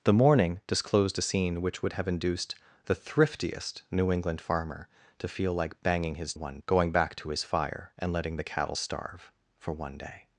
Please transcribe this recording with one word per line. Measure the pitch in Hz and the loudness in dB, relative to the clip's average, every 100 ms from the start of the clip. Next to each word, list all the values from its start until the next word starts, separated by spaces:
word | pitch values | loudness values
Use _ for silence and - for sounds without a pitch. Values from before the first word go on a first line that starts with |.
The | - | 6
morning | 104 135 143 85 90 | 6 8 6 4 0
disclosed | - - - 104 98 - | -4 -4 2 4 4 0
a | |
scene | - 98 90 87 | -2 0 0 0
which | 90 - | -4 -2
would | 98 | -6
have | - 92 | -2 -2
induced | 87 90 87 - - _ _ | 0 0 -2 -6 -12 _ _
the | - | -4
thriftiest | 95 - - 151 - 82 - - - _ | -4 -2 2 2 2 -6 -4 -10 -12 _
New | 92 92 | 0 2
England | 90 85 80 | 2 0 -4
farmer | - 85 82 - - _ _ _ | -2 -2 -2 -10 -14 _ _ _
to | 113 | -8
feel | - 95 | -2 -2
like | 87 80 - | 0 -2 -2
banging | 90 87 82 | 0 2 0
his | 78 80 | -4 -8
one, | 80 76 71 - | -8 -10 -10 2
going | 92 85 | 4 6
back | 85 80 | 4 2
to | - 76 | -2 -6
his | 76 | -6
fire | - 85 71 - - - | -2 -2 -2 -6 -14 -6
and | 90 | -2
letting | 85 80 80 | -2 -2 -6
the | |
cattle | 76 - 76 | -6 -4 -4
starve | 73 - 76 - 90 - _ _ _ | -4 -6 -6 -8 -14 -20 _ _ _
for | - | -8
one | 76 71 71 | -6 -8 -10
day. | 71 - _ | -14 -14 _